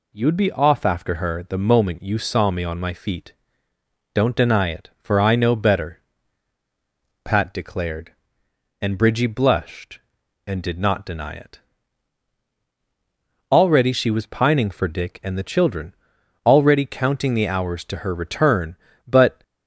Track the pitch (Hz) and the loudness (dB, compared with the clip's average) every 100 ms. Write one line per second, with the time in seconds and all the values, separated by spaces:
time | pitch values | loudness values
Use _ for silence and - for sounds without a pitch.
0 | _ 104 127 175 196 - 147 143 101 87 | _ -2 -2 0 -2 2 2 2 0 -2
1 | - 82 87 85 90 95 101 120 98 80 | -4 -4 -4 -4 -6 -4 2 4 2 -4
2 | 98 110 - 117 104 90 87 85 87 85 | -6 -6 -2 0 0 0 -4 -4 -6 -6
3 | - 85 - _ _ _ _ _ _ _ | -6 -8 -10 _ _ _ _ _ _ _
4 | _ - 113 123 120 110 90 78 - _ | _ 0 0 0 2 2 0 -6 -14 _
5 | - 101 104 120 120 117 107 95 78 - | -2 2 2 4 2 2 2 0 -2 -12
6 | _ _ _ _ _ _ _ _ _ _ | _ _ _ _ _ _ _ _ _ _
7 | _ _ - 104 92 - - 98 85 80 | _ _ -2 -2 -2 -8 -10 -6 -6 -8
8 | 82 _ _ _ _ _ _ _ 101 95 | -14 _ _ _ _ _ _ _ -6 2
9 | 113 113 120 110 131 85 - - - - | 2 2 -4 0 2 0 -4 -20 -20 -20
10 | _ _ _ _ - 95 90 85 101 98 | _ _ _ _ -8 -6 -6 -2 -2 -2
11 | - 82 76 80 - - _ _ _ _ | -6 -10 -10 -12 -16 -20 _ _ _ _
12 | _ _ _ _ _ _ _ _ _ _ | _ _ _ _ _ _ _ _ _ _
13 | _ _ _ _ _ 139 185 147 123 123 | _ _ _ _ _ 2 6 4 2 0
14 | 120 110 - - 135 151 107 - 92 85 | -2 -2 -4 0 2 2 0 -2 -4 -4
15 | 87 - 98 92 98 - 170 85 85 _ | -6 -8 -8 -6 -2 0 0 -2 -12 _
16 | _ _ _ _ 117 143 147 143 143 - | _ _ _ _ 4 6 6 2 0 -2
17 | 131 139 135 117 98 92 90 85 - 95 | -2 0 -2 0 0 -2 -4 -6 -8 -8
18 | 98 85 87 - 151 104 82 - _ _ | -6 -6 -6 0 2 2 -2 -12 _ _
19 | - 131 127 _ _ _ | 0 4 4 _ _ _